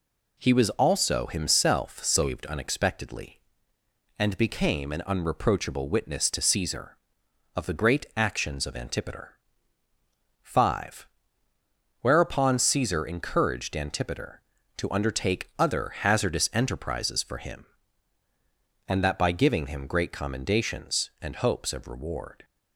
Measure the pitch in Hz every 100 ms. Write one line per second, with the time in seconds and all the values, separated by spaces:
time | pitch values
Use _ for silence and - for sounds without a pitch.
0 | _ _ _ _ 127 123 104 - 143 190
1 | - 62 58 82 78 - - 85 - -
2 | - - 71 62 - 76 65 - 95 -
3 | - - - _ _ _ _ _ _ _
4 | _ - 104 95 113 - 190 82 71 76
5 | - 95 82 78 - 98 - 67 69 92
6 | - 73 - - - 104 87 - - _
7 | _ _ _ _ _ - 87 78 107 143
8 | - - 107 - - 71 - 123 120 -
9 | - - - _ _ _ _ _ _ _
10 | _ _ _ _ - 135 110 52 50 -
11 | - _ _ _ _ _ _ _ _ _
12 | 120 156 170 - 135 127 - 143 117 82
13 | - 87 - 170 104 64 - 78 73 -
14 | - - - - _ _ _ - - 101
15 | 110 - 98 92 - - 160 80 50 -
16 | 101 107 95 78 - 110 127 82 - 62
17 | - - - 64 - - - _ _ _
18 | _ _ _ _ _ _ _ _ - 95
19 | 95 95 90 87 143 104 71 71 67 87
20 | 87 - 71 65 67 107 - 82 - -
21 | - _ 76 73 123 85 - 67 - 62
22 | 76 73 - - - _ _